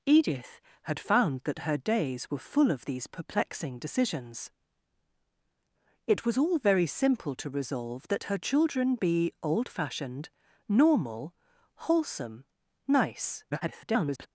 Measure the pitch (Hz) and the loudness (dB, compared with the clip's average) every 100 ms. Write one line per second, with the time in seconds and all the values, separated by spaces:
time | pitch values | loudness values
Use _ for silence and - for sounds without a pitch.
0 | - 311 302 131 - - _ _ - 151 | 6 6 6 -4 -8 -20 _ _ -6 -6
1 | - 214 190 131 - - 139 147 - 226 | 2 4 4 0 -4 -4 -2 -2 0 0
2 | 139 127 - 139 - 285 277 139 - 127 | 0 -4 -6 -8 -2 2 4 2 -4 -6
3 | - - - 208 - - 143 123 156 - | -6 -12 -4 -4 -4 -6 -8 -8 -4 -2
4 | 254 143 120 117 - _ _ _ _ _ | 0 -2 -8 -14 -16 _ _ _ _ _
5 | _ _ _ _ _ _ _ _ _ _ | _ _ _ _ _ _ _ _ _ _
6 | - 208 233 233 320 339 202 190 170 - | 0 0 2 0 2 2 4 4 2 2
7 | 269 254 151 127 143 139 131 131 120 123 | 2 2 -2 -6 -4 -4 -4 -4 -6 -8
8 | - 202 - 196 - 285 311 262 254 247 | -4 -4 -2 -4 0 0 2 0 0 0
9 | 175 170 170 _ 156 175 254 - 143 - | 2 2 0 _ -2 0 -2 -4 -6 -6
10 | 131 127 156 _ _ _ - 208 311 294 | -8 -8 -12 _ _ _ 0 6 6 6
11 | 123 110 156 _ _ _ _ _ - 330 | 0 -6 -10 _ _ _ _ _ 2 2
12 | 302 - 117 110 - _ _ _ - 277 | 2 -6 -8 -10 -18 _ _ _ 0 2
13 | 147 - - - _ 147 160 - - 220 | 2 -4 -10 -10 _ -6 -6 -8 -2 0
14 | 147 135 - | 0 -4 -8